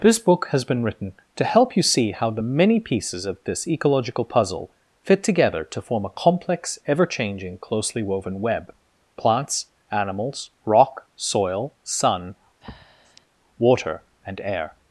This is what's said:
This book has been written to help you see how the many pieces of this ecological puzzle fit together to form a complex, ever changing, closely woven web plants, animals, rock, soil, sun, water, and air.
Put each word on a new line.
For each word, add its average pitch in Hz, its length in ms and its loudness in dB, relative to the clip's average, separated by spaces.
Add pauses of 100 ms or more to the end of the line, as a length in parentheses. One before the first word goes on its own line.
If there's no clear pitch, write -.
This 220 160 6
book 175 320 2
has 135 160 0
been 123 160 0
written 101 320 -4 (220)
to - 80 -2
help 254 340 2
you 175 60 2
see 110 280 2
how 117 200 -2
the 110 100 -6
many 165 400 2
pieces 98 460 -4
of 95 180 -6
this - 240 -6
ecological 135 560 0
puzzle 92 480 -2 (320)
fit 196 180 2
together 113 440 2
to - 160 -10
form 107 260 -4
a 104 40 -8
complex, - 760 0
ever 147 180 2
changing, 98 540 -6
closely 107 460 -4
woven 95 360 -4
web 104 320 -4 (440)
plants, 123 500 0 (240)
animals, 104 600 -4 (120)
rock, 110 420 4 (100)
soil, 101 680 -2
sun, 92 540 -2 (1200)
water, 113 440 2 (220)
and 95 200 -10
air. 92 320 -6 (140)